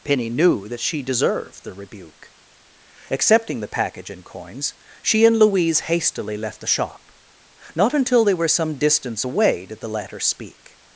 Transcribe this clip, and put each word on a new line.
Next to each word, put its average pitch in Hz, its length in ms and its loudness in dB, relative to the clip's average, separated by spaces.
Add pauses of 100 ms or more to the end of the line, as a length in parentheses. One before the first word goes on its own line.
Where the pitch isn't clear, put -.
Penny 131 260 0
knew 123 380 2
that 117 120 -8
she - 220 -4
deserved 131 600 -2
the 104 100 -10
rebuke. 95 580 -16 (800)
Accepting 143 500 2
the 104 60 -6
package 101 420 -4
and 90 140 -12
coins, 92 500 -10 (280)
she 220 240 4
and 226 120 6
Louise 190 440 4
hastily 113 560 -2
left 107 240 -8
the 110 60 -6
shop. - 440 -4 (640)
Not 202 180 2
until 247 320 4
they 202 80 4
were 165 140 0
some 156 300 0
distance 127 480 0
away 127 420 0
did 107 160 -12
the 113 80 -8
latter 104 300 -6
speak. - 600 -6 (160)